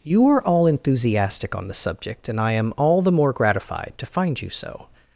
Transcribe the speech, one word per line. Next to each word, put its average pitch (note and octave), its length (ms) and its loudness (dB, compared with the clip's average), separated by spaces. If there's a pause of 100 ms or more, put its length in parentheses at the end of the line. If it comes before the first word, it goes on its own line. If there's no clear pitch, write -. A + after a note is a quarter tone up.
"You G#3 260 4
are C#4+ 140 4
all E3+ 220 4
enthusiastic A#2 880 0
on F#2+ 140 -8
the F#2+ 80 -10
subject, - 520 -4
and A2 140 -4
I A2 120 0
am A2 220 0
all E3 280 2
the F#3 80 2
more D3 200 2
gratified G2 680 -2
to - 100 -12
find F3 340 -4
you F#2 80 -10
so. - 380 -10 (280)